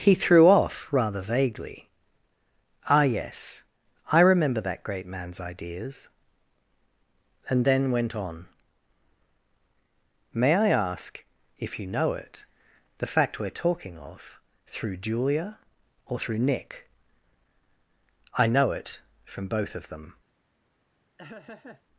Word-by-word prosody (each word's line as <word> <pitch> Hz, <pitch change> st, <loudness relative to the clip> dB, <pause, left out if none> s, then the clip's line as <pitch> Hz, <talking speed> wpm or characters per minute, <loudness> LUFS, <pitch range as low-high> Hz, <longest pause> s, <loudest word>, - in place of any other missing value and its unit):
He 200 Hz, -2 st, +7 dB
threw 170 Hz, -2 st, +8 dB
off 195 Hz, +2 st, +5 dB
rather 110 Hz, -8 st, 0 dB
vaguely: 120 Hz, +3 st, -3 dB, 1.0 s
"Ah 150 Hz, +1 st, +7 dB
yes, 130 Hz, -6 st, -3 dB, 0.5 s
I 165 Hz, +3 st, +7 dB
remember 170 Hz, -10 st, +5 dB
that 95 Hz, -3 st, -6 dB
great 95 Hz, -3 st, -7 dB
man's 90 Hz, -1 st, -9 dB
ideas," 90 Hz, +8 st, -9 dB, 1.4 s
and 125 Hz, -1 st, +2 dB
then 135 Hz, -1 st, +3 dB
went 120 Hz, -2 st, -1 dB
on: 90 Hz, -4 st, -8 dB, 1.9 s
"May 130 Hz, +7 st, +3 dB
I 210 Hz, +2 st, +3 dB
ask 90 Hz, -, -2 dB, 0.4 s
if -, -, -7 dB
you 100 Hz, -, -8 dB
know 95 Hz, -, -1 dB
it, -, -, -12 dB, 0.5 s
the -, -, -4 dB
fact -, -, 0 dB
we're -, -, -6 dB
talking 170 Hz, -, -3 dB
of, 80 Hz, -, -17 dB, 0.3 s
through 95 Hz, -4 st, -7 dB
Julia 135 Hz, -, -3 dB, 0.5 s
or -, -, -4 dB
through 110 Hz, -1 st, -4 dB
Nick?" 130 Hz, +2 st, -3 dB, 1.5 s
"I -, -, +5 dB
know 135 Hz, +3 st, +3 dB
it -, -, -8 dB, 0.2 s
from 95 Hz, -1 st, -10 dB
both 110 Hz, -2 st, -3 dB
of -, -, -11 dB
them." 80 Hz, +2 st, -15 dB
115 Hz, 110 wpm, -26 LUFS, 95-140 Hz, 1.9 s, threw